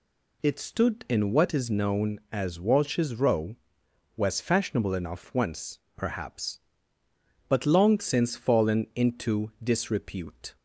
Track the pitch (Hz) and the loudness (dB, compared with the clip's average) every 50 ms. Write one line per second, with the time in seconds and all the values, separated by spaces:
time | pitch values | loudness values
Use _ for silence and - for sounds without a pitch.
0 | _ _ _ _ _ _ _ _ - 147 143 - - - _ - 226 247 214 - | _ _ _ _ _ _ _ _ -2 -2 -2 -2 -12 -8 _ 2 2 2 2 -2
1 | - - 127 107 104 101 107 143 175 170 - 139 123 117 110 101 104 101 101 101 | -4 -2 0 2 2 2 2 2 2 2 0 -4 -2 0 -2 0 0 0 0 0
2 | 107 107 104 101 _ _ - 104 98 92 82 85 87 104 127 143 147 147 - - | -2 -2 -4 -8 _ _ -6 -4 -4 -4 -6 -4 0 2 2 2 2 0 -2 -4
3 | 160 143 120 110 135 135 101 80 80 92 117 _ _ _ _ _ _ _ _ _ | -2 -4 -2 0 2 2 2 0 -2 -8 -12 _ _ _ _ _ _ _ _ _
4 | _ _ _ - 104 98 - - - - 170 196 190 - - 127 104 98 92 92 | _ _ _ -2 -2 0 0 -4 0 2 2 2 2 0 -2 0 0 0 -2 -2
5 | 90 82 87 - - - - 127 117 87 - - - - - _ _ _ _ - | -4 -6 -8 -10 -12 -4 -2 -2 -2 -2 -4 -10 -12 -14 -16 _ _ _ _ -8
6 | - 92 - 87 78 60 _ - - - - _ _ _ _ _ _ _ _ _ | -6 -6 -6 -8 -10 -10 _ -10 -12 -12 -12 _ _ _ _ _ _ _ _ _
7 | _ _ _ _ _ _ _ _ _ _ 135 127 - 147 156 185 202 220 214 202 | _ _ _ _ _ _ _ _ _ _ 0 0 2 4 4 6 6 6 4 2
8 | - - - 123 120 120 - - _ - 120 113 110 107 107 110 110 _ _ 123 | 0 0 2 2 2 0 -2 -4 _ 2 4 4 4 4 2 0 -2 _ _ 0
9 | 123 120 120 - - 120 107 104 107 107 _ _ 110 120 120 - - - 110 98 | 0 0 0 -2 -4 -2 -2 -2 -2 -6 _ _ -2 -2 -2 -2 0 -2 -4 -4
10 | - - - 95 82 78 - _ - - - _ | -4 -6 -8 -8 -8 -8 -14 _ -18 -18 -18 _